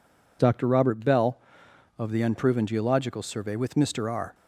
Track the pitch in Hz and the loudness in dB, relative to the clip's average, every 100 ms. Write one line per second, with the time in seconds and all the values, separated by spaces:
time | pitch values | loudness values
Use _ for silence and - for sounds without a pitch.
0 | _ _ _ _ 123 117 123 127 131 110 | _ _ _ _ 2 2 2 2 2 0
1 | 113 135 117 123 _ - - - _ - | 2 2 2 -2 _ -20 -20 -20 _ -8
2 | 110 113 117 107 131 120 107 110 113 135 | -4 -2 -2 0 0 0 -2 -2 0 0
3 | 127 110 - 110 101 107 131 151 143 - | -2 -8 -10 -8 -6 -6 -2 0 0 0
4 | 110 113 92 - | -4 -4 -8 -12